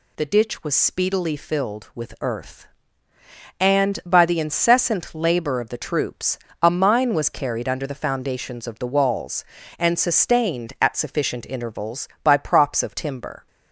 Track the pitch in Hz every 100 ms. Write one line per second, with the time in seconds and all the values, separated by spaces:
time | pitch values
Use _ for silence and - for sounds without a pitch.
0 | _ - 147 208 190 - 151 - - -
1 | 185 190 170 147 - 151 120 107 - -
2 | 117 - 131 107 - - - _ _ _
3 | _ _ - - - _ 190 196 196 196
4 | 175 180 170 170 156 - - 247 - 202
5 | - 160 165 175 151 127 113 120 - 165
6 | 110 - - - - - 170 175 196 233
7 | 262 175 147 - 131 117 120 131 135 139
8 | 147 135 131 127 - 120 117 104 123 143
9 | 135 98 65 - - - - - 170 170
10 | 180 165 - 240 226 127 117 - 127 -
11 | 143 - 135 123 - 127 117 110 107 127
12 | - _ 151 143 - 165 143 - 117 -
13 | 151 131 - 50 _ _ _